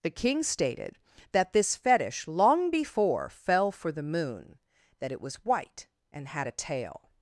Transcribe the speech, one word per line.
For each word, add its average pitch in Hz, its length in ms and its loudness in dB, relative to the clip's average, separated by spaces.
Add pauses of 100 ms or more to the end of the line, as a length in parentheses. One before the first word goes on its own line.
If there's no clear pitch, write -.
The 170 60 -2
king 277 340 0
stated - 540 -4 (340)
that 185 220 2
this 208 220 4
fetish 185 520 2
long 247 440 4
before 208 600 0
fell 190 420 0
for 170 200 -6
the 151 120 -8
moon, 147 560 -6 (400)
that 131 120 -6
it 131 100 -8
was - 240 -12
white - 420 -2 (260)
and 143 160 -12
had 143 180 -6
a 120 60 -6
tail. - 580 -8 (120)